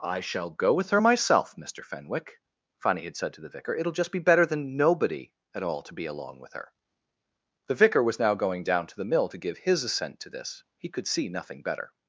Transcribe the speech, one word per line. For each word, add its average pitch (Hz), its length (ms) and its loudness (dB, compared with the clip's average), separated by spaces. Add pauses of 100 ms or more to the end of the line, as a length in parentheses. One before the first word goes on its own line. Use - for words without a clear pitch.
"I 90 180 -4
shall 90 300 -6
go 92 240 2
with 185 160 0
her 202 100 4
myself, 220 600 2
Mister - 260 -14
Fenwick," 80 560 -8 (380)
Fanny 87 260 0
had 85 140 -12
said 82 160 -6
to 78 80 -20
the 76 80 -14
Vicar; - 260 -8
"it'll 165 160 -2
just 175 220 -4
be 185 60 -2
better 170 260 6
than 143 320 -4
nobody 135 560 2 (200)
at 95 80 -6
all 80 200 -2
to - 120 -16
be 82 120 -6
along 67 340 -10
with 64 140 -18
her." - 180 -12 (920)
The 135 80 -2
Vicar 147 280 6
was 113 160 2
now 107 160 4
going 95 300 0
down 87 220 2
to - 100 -20
the 98 80 -6
mill 120 240 2
to - 80 -10
give 87 220 -6
his 175 260 0
assent 82 360 -6
to - 100 -16
this. - 340 -12 (140)
He - 100 -12
could - 180 -8
see 139 220 -2
nothing 82 340 -8
better. - 300 -6 (160)